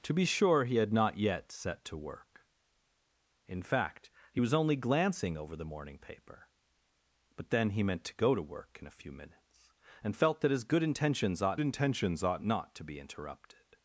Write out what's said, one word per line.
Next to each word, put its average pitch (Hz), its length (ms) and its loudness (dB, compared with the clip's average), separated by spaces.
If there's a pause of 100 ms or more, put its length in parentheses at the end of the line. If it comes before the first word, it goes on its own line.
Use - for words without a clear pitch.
To - 100 -2
be 180 120 4
sure 165 400 4
he 120 120 2
had 107 140 4
not 110 260 4
yet 98 340 0
set - 340 -8
to - 120 -10
work; - 500 -14 (960)
in 92 160 -6
fact, 104 480 -2 (220)
he 120 100 0
was 120 140 4
only 156 220 4
glancing 131 640 0
over 78 200 -10
the 80 80 -8
morning 73 340 -10
paper, - 500 -20 (880)
but - 140 -10
then 113 220 2
he 104 120 0
meant 92 220 0
to - 100 -8
go 123 200 4
to 98 60 -2
work 71 400 -12
in 73 60 -14
a 71 40 -16
few - 200 -16
minutes, - 600 -20 (300)
and 104 120 -2
felt 160 260 2
that 143 100 2
his 131 120 0
good 160 200 2
intentions 135 580 0
ought 98 200 0
intentions 131 600 0
ought 90 220 0
not 104 320 -2
to 78 100 -14
be 73 140 -10
interrupted. - 840 -16